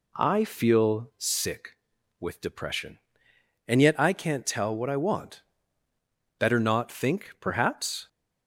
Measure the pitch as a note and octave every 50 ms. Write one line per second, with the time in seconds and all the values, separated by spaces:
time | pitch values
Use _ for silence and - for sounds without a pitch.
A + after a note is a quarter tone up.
0 | _ _ _ - A#2 C#3+ F#3+ G#3+ A3 - - - A#2+ A#2 A2+ A2+ A2 A2 A2 A2
1 | A#2+ - _ _ - - - - - F#2+ D#2 - - - _ _ _ _ _ _
2 | _ _ _ _ - E2+ - _ - E2 _ - - D2 - - - C#2+ - _
3 | _ _ _ _ _ _ _ _ _ _ _ _ _ - A#2+ B2+ C#3+ D3+ D#3 -
4 | C#3+ E3+ G3 - - E3 D3 C3 - - - A#2 G2+ A2 A2 A2 A#2+ C3+ C#3+ C#3
5 | D3+ G#3 F#3 - - G#2 - - _ _ _ _ _ _ _ _ _ _ _ _
6 | _ _ _ _ _ _ _ _ A2 A2+ A#2+ A#2+ A2+ A2 A2 A#2 A#2+ - - -
7 | - B2+ E3+ - - - - _ - F#3+ - A#2 B2 - - - - - - -
8 | - _ _ _ _ _ _ _ _